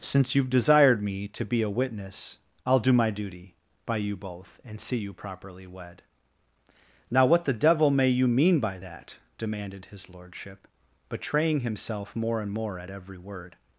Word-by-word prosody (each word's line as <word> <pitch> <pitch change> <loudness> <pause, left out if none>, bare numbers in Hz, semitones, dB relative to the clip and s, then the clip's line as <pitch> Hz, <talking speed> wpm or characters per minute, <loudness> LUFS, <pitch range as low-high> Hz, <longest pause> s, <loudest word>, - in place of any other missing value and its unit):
Since 135 -2 +3
you've 135 -2 +2
desired 130 -2 +6
me 100 0 -4
to - - -6
be 120 -2 0
a 110 - -1
witness, 105 -4 -4 0.3
I'll 130 +1 +4
do 130 +2 +3
my 115 -3 +4
duty 95 -3 -9 0.3
by 115 - -2
you 105 -1 -4
both 90 -1 -13
and 110 -3 -10
see 125 - -1
you 100 -3 -6
properly 95 -1 -12
wed." 90 -1 -15 1.1
"Now, 130 +1 +5
what 170 +3 +4
the 135 - +1
devil 155 +5 +4
may 135 -1 +3
you 125 0 +2
mean 150 +8 +4
by 100 -6 -4
that?" 90 -2 -14 0.2
demanded 100 -3 -7
his 100 -3 -10
lordship, 90 +2 -14 0.4
betraying 150 0 0
himself 110 -3 -5
more 115 0 -2
and 100 -1 -5
more 105 -4 -5
at 90 +2 -12
every 95 -1 -12
word. 90 -2 -12
105 Hz, 175 wpm, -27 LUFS, 95-130 Hz, 1.1 s, desired